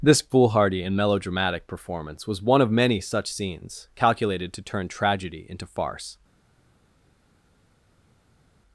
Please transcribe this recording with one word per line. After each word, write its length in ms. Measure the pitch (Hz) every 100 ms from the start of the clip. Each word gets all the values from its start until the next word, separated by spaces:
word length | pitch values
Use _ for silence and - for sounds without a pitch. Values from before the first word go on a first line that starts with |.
This 180 | 139 147
foolhardy 600 | - 131 123 107 101 92
and 140 | 90
melodramatic 720 | 98 104 101 95 90 92 85 -
performance 580 | 87 - 85 76 76
was 160 | - 95
one 180 | 104 135
of 120 | 120
many 280 | 113 123 104
such 300 | - 110 -
scenes, 640 | - 98 85 85 - - -
calculated 560 | 120 113 107 92 90
to 100 | -
turn 240 | - 104 92
tragedy 580 | - 104 101 90 82 -
into 180 | 90 87
farce. 520 | - 78 - - - _ _ _ _ _ _ _ _ _ _ _ _ _ _ _ _ _ _ _ _ _ _ _ _ _